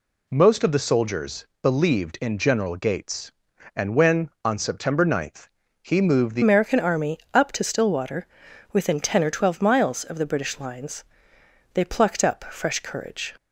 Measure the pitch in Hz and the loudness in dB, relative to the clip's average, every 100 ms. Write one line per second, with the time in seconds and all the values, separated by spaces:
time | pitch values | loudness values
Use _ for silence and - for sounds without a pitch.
0 | _ _ _ 131 190 226 180 143 - 120 | _ _ _ 6 6 6 0 0 2 0
1 | 110 92 69 - - _ 135 131 175 113 | 0 -4 -8 -12 -16 _ 0 2 2 0
2 | 82 - 120 104 139 117 95 87 110 92 | -2 -6 -6 -2 0 0 -2 -2 -2 -2
3 | - - - _ _ _ - - 101 120 | -6 -12 -12 _ _ _ -12 -6 -2 2
4 | 165 165 160 _ 113 104 - 92 131 147 | 4 2 -2 _ -4 -2 -6 -4 -2 2
5 | 170 104 76 - - _ _ _ - 175 | 2 0 -4 -14 -20 _ _ _ -2 0
6 | 190 131 120 117 214 202 220 254 180 165 | 4 4 2 2 4 4 4 0 0 -2
7 | 151 160 _ 247 277 - - - 220 151 | -4 -8 _ 0 0 -4 -4 0 0 0
8 | 131 135 - _ - - _ 202 185 151 | -4 -8 -10 _ -20 -20 _ -2 0 -2
9 | - 202 156 - 190 170 202 262 165 123 | 0 0 0 0 -2 2 2 4 2 -2
10 | - 160 151 147 135 - 135 123 139 - | -10 -6 -2 -2 -4 -8 -10 -10 -12 -14
11 | - _ _ _ _ _ _ - 180 - | -18 _ _ _ _ _ _ -4 -4 2
12 | 214 - 175 - - - 165 - - - | 0 2 -2 -2 -14 -8 -6 -6 -8 -12
13 | - - - - _ | -12 -12 -12 -12 _